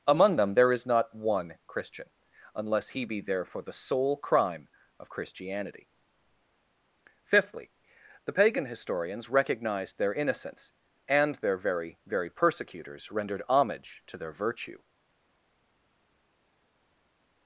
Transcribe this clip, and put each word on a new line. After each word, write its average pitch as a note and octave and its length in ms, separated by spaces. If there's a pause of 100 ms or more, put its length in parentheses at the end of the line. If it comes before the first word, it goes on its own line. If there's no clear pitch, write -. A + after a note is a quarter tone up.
Among E3 320
them G2+ 180
there B2 200
is B2 140
not A#2 280
one G2+ 420 (100)
Christian, - 440 (440)
unless G#2+ 360
he C3 140
be G#2 160
there F#2 240
for F#2+ 180
the F2+ 100
sole C#3 440
crime F2+ 520 (320)
of - 100
Christianity. F#2+ 800 (1400)
Fifthly, - 460 (560)
the C#3 60
pagan F#3+ 340
historians G#2 640
recognized A#2 680
their G2+ 160
innocence, - 600 (340)
and D3 280
their G2 220
very F2 480
very F2+ 240
persecutors D#2 840
rendered G#2 360
homage A#2 580
to - 120
their E2 140
virtue. G2+ 520 (2500)